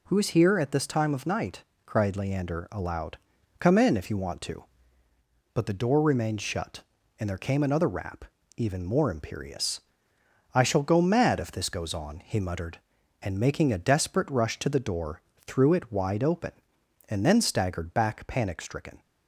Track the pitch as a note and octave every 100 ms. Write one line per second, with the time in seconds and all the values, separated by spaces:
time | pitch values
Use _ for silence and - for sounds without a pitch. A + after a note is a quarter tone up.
0 | _ G3 G3+ E3 F3 G3+ C#3+ C#3 - D#3
1 | D3+ C#3 D#3 A3 A2 - _ _ - A2+
2 | G2+ F#2+ G2 F#2+ F2 E2+ F2 G#2 F2+ E2
3 | D#2+ - _ _ _ _ F3 G3 B3 A2+
4 | - G2+ F#2 - - - - _ _ _
5 | _ _ _ _ _ - A2 F#2+ A#2+ D3
6 | D3+ C3 A2 G#2 - F#2 - - _ _
7 | _ _ G#2+ F#2+ - C#3 C#3+ D3 D#3+ F2+
8 | - - - _ _ - A2+ F#2 F2+ B2+
9 | C#3+ D#2+ - D2+ C#2+ - - - _ _
10 | _ _ _ _ _ B2+ B2 D#3 C#3+ E3+
11 | F3 A3 G#3 F#2+ E2+ - F2 F#2 E2 E2+
12 | D2 D#2+ - A2 F#2 F2 E2+ - _ _
13 | _ _ G#2 F#2+ B2 D3 D3+ G2 G#2+ D3
14 | - - - C3+ A2+ - D3 C#3+ A#2 E2+
15 | D#2 D#2 _ _ - - C3+ F3+ - G2+
16 | F#2 G#2 C#3 F3 - _ _ _ _ _
17 | _ G#2 A#2 A3+ A3 - F#2 F2 E2 -
18 | G#2+ - - C3 G2+ E2+ - - - -
19 | _ _